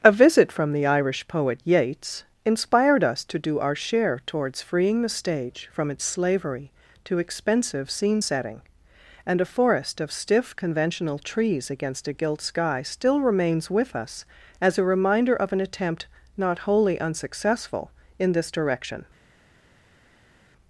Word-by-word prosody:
A 220 - +12
visit 260 +10 +8
from 155 -3 -1
the 145 -1 +1
Irish 140 -2 +1
poet 135 -8 -1
Yeats 165 -5 +1 0.2
inspired 240 +5 +4
us - - +1
to - - -5
do 155 -2 -2
our 145 0 0
share 210 - 0
towards 140 -4 -4
freeing 195 +6 +1
the 230 0 -1
stage 140 -9 -5
from 155 -3 -3
its 140 - -7
slavery 175 -8 -1 0.3
to 180 - -1
expensive 175 - -1
scene 210 +1 +1
setting, 125 - -3 0.7
and 180 0 +1
a 185 - +2
forest 235 -3 +1
of 155 -2 -5
stiff 235 +5 0
conventional 165 -3 -2
trees 190 - -2
against 140 -1 -6
a 145 - -3
gilt 150 +1 -3
sky 160 -6 -2
still 260 - +1
remains 175 - +1
with 235 +7 0
us - - -8 0.4
as 185 0 +3
a 195 - +4
reminder 195 +6 +3
of 195 -3 -2
an 190 - +1
attempt 185 -3 -4 0.3
not 180 -3 -1
wholly 205 -3 +2
unsuccessful, 160 - -3 0.3
in 185 -1 +2
this 165 -1 -1
direction. 145 -7 -3
175 Hz, 150 wpm, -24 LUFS, 145-210 Hz, 0.7 s, A